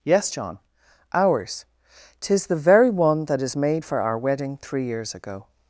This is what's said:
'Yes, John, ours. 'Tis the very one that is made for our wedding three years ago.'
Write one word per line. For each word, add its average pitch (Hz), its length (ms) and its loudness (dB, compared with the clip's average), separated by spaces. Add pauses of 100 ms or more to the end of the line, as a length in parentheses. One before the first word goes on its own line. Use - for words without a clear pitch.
'Yes, 185 280 0
John, 98 300 -10 (540)
ours. 165 520 0 (540)
'Tis 196 280 -2
the 180 80 -2
very 196 340 6
one 156 360 2
that 135 160 -2
is 135 160 -4
made 151 280 0
for 139 180 -4
our 110 180 -2
wedding 135 400 -4
three 135 260 -6
years 113 300 -6
ago.' 98 320 -12 (240)